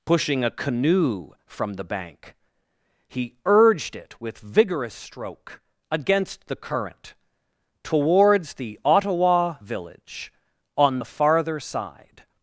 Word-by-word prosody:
Pushing 150 -5 +1
a 120 - 0
canoe 135 - 0
from 105 - -6
the 95 0 -8
bank, 90 -7 -10 0.7
he 125 -1 -7
urged 210 -3 +5
it - - -16
with 115 -2 -9
vigorous 120 - +1
stroke, - - -13 0.3
against 195 +6 -1
the - - -5
current, - - -8 0.7
towards 175 +3 +3
the 110 -5 -10
Ottawa 175 0 +3
village, 90 -4 -11 0.4
on 135 -3 +3
the 125 - -5
farther 155 +4 +1
side. - - -10
150 Hz, 110 wpm, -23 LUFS, 120-175 Hz, 0.7 s, urged